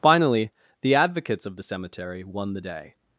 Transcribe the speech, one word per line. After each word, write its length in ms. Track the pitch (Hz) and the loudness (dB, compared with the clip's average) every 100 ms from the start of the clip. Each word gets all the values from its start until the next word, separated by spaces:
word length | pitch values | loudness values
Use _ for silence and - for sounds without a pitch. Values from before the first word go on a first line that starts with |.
Finally 500 | 151 170 156 117 110 _ _ _ | 6 6 6 2 0 _ _ _
the 140 | 131 | 2
advocates 500 | 135 175 175 - 104 | 4 2 -2 -4 -6
of 140 | 101 92 | -6 -14
the 60 | |
cemetery 600 | - 95 90 - 90 90 | -10 -10 -10 -10 -10 -10
won 300 | 92 98 101 | -10 -6 -6
the 80 | 98 | -6
day. 360 | 90 80 71 _ _ | -8 -12 -14 _ _